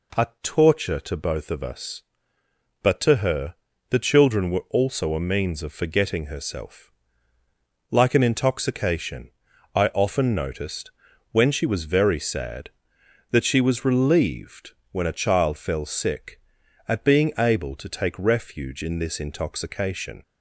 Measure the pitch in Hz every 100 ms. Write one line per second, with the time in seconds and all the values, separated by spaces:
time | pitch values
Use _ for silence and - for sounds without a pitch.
0 | _ - 117 _ - - 160 151 - 76
1 | - 82 85 80 - 76 64 62 - -
2 | _ _ _ _ _ _ _ _ 101 90
3 | - 135 95 76 71 - _ _ _ 127
4 | - 147 139 110 90 90 - 120 131 -
5 | 80 80 87 98 92 78 76 - 85 98
6 | 98 87 73 73 - 71 52 - _ _
7 | _ _ _ _ _ _ _ _ _ 117
8 | 127 135 123 113 - - - - 98 85
9 | - 65 57 _ _ _ _ 98 101 95
10 | 101 - 131 98 67 67 73 - - _
11 | _ _ _ 110 131 143 151 98 78 92
12 | 104 80 - 71 60 60 - _ _ _
13 | _ _ _ 120 - 135 123 123 135 127
14 | 131 170 101 60 - - - _ _ 95
15 | 85 - 110 92 80 76 - 80 76 -
16 | 104 65 - - _ _ _ _ - 113
17 | - 143 151 - 117 110 71 67 - -
18 | 92 - 90 82 - - 67 67 82 85
19 | 82 - 76 - 78 - 80 - 98 92
20 | - - - _